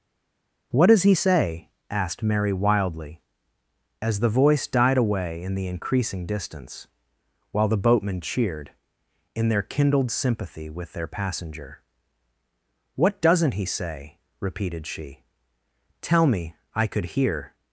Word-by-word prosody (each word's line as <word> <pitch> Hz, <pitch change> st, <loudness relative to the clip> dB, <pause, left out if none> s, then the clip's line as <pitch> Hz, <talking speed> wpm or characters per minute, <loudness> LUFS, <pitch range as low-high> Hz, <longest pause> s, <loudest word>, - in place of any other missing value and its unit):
"What 155 Hz, +8 st, +6 dB
does 220 Hz, -3 st, +8 dB
he 200 Hz, 0 st, +7 dB
say?" 165 Hz, -, +2 dB, 0.2 s
asked 95 Hz, -3 st, -3 dB
Mary 105 Hz, -2 st, +1 dB
wildly, 90 Hz, -6 st, -1 dB, 0.8 s
as 110 Hz, -2 st, -1 dB
the 120 Hz, +1 st, +2 dB
voice 140 Hz, +6 st, +4 dB
died 130 Hz, +1 st, +3 dB
away 90 Hz, -7 st, -1 dB
in 95 Hz, +1 st, -4 dB
the 95 Hz, 0 st, -3 dB
increasing 90 Hz, 0 st, -2 dB
distance, 80 Hz, -10 st, -7 dB, 0.6 s
while 105 Hz, +1 st, +2 dB
the 110 Hz, +1 st, +1 dB
boatmen 100 Hz, -4 st, +2 dB
cheered, 80 Hz, -, -3 dB, 0.6 s
in 115 Hz, 0 st, 0 dB
their 105 Hz, -2 st, +1 dB
kindled 140 Hz, 0 st, +1 dB
sympathy 105 Hz, -, -3 dB
with 85 Hz, 0 st, -10 dB
their 85 Hz, -1 st, -5 dB
passenger. 80 Hz, -6 st, -7 dB, 1.1 s
"What 195 Hz, +7 st, +2 dB
doesn't 165 Hz, -4 st, +4 dB
he 100 Hz, -1 st, -3 dB
say?" 80 Hz, -5 st, -6 dB, 0.2 s
repeated 90 Hz, -4 st, -5 dB
she. 75 Hz, -4 st, -9 dB, 0.8 s
"Tell 165 Hz, -1 st, +4 dB
me. 85 Hz, -, -1 dB, 0.2 s
I 110 Hz, +1 st, +2 dB
could 105 Hz, +1 st, -5 dB
hear." 85 Hz, -, -1 dB
100 Hz, 130 wpm, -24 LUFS, 85-125 Hz, 1.1 s, does